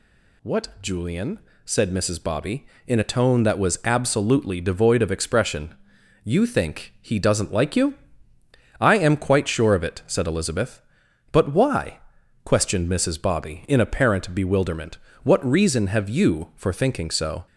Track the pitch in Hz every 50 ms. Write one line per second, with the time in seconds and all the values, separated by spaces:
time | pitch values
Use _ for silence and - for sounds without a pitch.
0 | _ _ _ _ _ _ _ _ _ 104 170 220 220 - - - - - 92 87
1 | 87 87 85 85 98 147 214 - _ _ _ _ _ - - - 107 90 92 92
2 | 87 - 87 82 _ 85 80 73 67 87 107 139 - - _ _ _ - 123 110
3 | 104 - - 127 123 127 127 120 110 107 95 101 98 90 85 - - 113 120 123
4 | 123 - - 113 101 110 131 143 - 98 95 87 87 98 92 92 113 113 120 123
5 | 110 90 98 - - - - 117 101 - - 73 - 82 - _ - _ _ _
6 | _ _ _ _ _ 104 123 185 233 233 - 117 87 78 - - - - _ _
7 | _ - 117 101 87 107 107 110 98 - - 107 143 147 - 247 269 285 269 -
8 | - _ - - - _ _ _ _ _ - _ _ _ _ - 113 147 214 190
9 | 165 147 151 143 - - 139 147 139 - - - 117 110 101 87 82 80 - -
10 | - - - - 85 82 80 82 82 - 78 90 117 - - - _ _ _ _
11 | _ _ _ _ _ _ - 165 - 147 139 180 247 294 254 - 71 - - -
12 | - - _ _ _ _ _ _ _ - 131 107 - - - 92 87 85 92 87
13 | - 92 80 80 - 98 87 78 76 80 78 85 - - 143 127 104 - - -
14 | 139 120 101 92 - - 87 101 95 90 98 95 95 90 82 80 78 82 - -
15 | - - _ - - 127 185 190 - 127 135 185 208 190 123 120 101 92 104 113
16 | 98 98 113 165 208 139 85 78 80 - _ - - 101 87 - 131 135 123 -
17 | 82 78 - - 78 78 78 82 - _ _